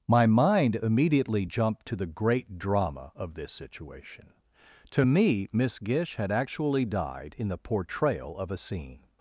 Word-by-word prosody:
My 120 +1 +7
mind 125 - +5
immediately 115 - +2
jumped 110 +3 -2
to - - -4
the 95 - -4
great 110 +3 -1
drama 85 -8 -2
of 85 -4 -9
this - - -9
situation. - - -14 0.6
To 140 - +4
me, 130 - +4
Miss 120 +1 0
Gish 140 +11 -2
had 100 -2 -4
actually 135 +3 0
died 75 - -6
in 110 -4 -4
the 90 - -4
portrayal 95 0 -3
of 95 0 -7
a 95 - -4
scene. 75 -9 -9
110 Hz, 155 wpm, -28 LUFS, 95-125 Hz, 0.6 s, My